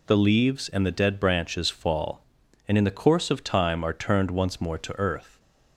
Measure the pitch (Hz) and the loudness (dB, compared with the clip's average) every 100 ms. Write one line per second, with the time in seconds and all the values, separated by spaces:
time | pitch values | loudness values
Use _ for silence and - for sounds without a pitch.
0 | - 107 101 110 127 135 - 98 95 85 | 2 4 4 4 2 -2 -6 -2 -2 2
1 | 101 101 98 90 85 - 85 - 87 78 | 0 2 0 0 -2 -4 -4 -4 -2 -2
2 | 78 - _ _ _ _ - 104 98 - | -4 -10 _ _ _ _ 0 2 2 4
3 | 147 170 - 143 - 101 87 82 82 - | 4 4 0 -6 0 0 0 -2 -4 -6
4 | - 101 95 90 92 - 85 80 - - | 0 0 2 0 -2 -2 -6 -6 -8 -4
5 | 98 76 - _ _ _ _ | -4 -4 -12 _ _ _ _